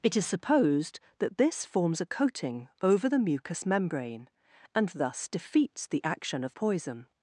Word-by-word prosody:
It 225 0 +3
is 205 - +3
supposed 170 - +2 0.2
that 200 - -2
this 295 +7 +3
forms 170 -4 0
a 180 - -4
coating 135 - -2
over 200 +6 +5
the 275 +1 +3
mucous 170 - -2
membrane, 140 -11 -2 0.4
and 215 -2 +2
thus 150 -7 -3
defeats 275 - 0
the - - -3
action 135 -4 -3
of 130 - -7
poison. 155 - -3
180 Hz, 160 wpm, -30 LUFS, 145-215 Hz, 0.4 s, over